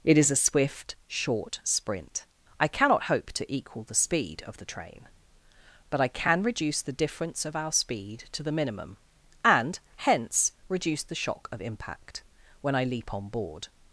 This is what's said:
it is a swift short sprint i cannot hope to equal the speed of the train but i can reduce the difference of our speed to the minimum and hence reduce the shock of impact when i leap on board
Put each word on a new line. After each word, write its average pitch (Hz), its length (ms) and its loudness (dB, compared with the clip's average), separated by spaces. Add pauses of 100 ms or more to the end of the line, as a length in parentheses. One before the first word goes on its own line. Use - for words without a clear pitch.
it 156 140 8
is 143 140 8
a 139 40 4
swift - 600 2 (120)
short - 560 -2
sprint - 640 -4 (340)
i 151 80 6
cannot - 360 4
hope - 300 0
to - 200 -4
equal 123 300 -8
the 110 100 -14
speed 107 540 0
of - 100 -12
the 95 80 -16
train - 420 -14 (800)
but 143 120 0
i 131 60 4
can 170 360 0
reduce 165 380 0
the - 100 -6
difference 160 540 -4
of 156 100 -6
our 156 160 -4
speed 107 600 -2
to - 120 -8
the 151 80 -2
minimum 110 460 -2 (460)
and 156 360 4 (180)
hence - 560 0 (160)
reduce 175 340 -2
the - 120 -10
shock - 360 -6
of 92 100 -8
impact - 640 -10 (380)
when 139 140 0
i 127 100 2
leap 123 280 -4
on 101 160 -6
board 95 400 -6 (240)